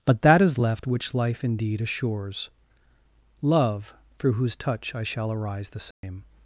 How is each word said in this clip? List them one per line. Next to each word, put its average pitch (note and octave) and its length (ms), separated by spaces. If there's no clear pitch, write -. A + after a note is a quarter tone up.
But A#2+ 200
that D#3+ 180
is E3 160
left A2+ 300
which B2 260
life A#2+ 300
indeed A2 360
assures G#2+ 720
Love, B2+ 500
through C3+ 160
whose A#2 220
touch - 400
I A#2 80
shall A2 280
arise G2+ 380
the G#2 100
same! F#2+ 440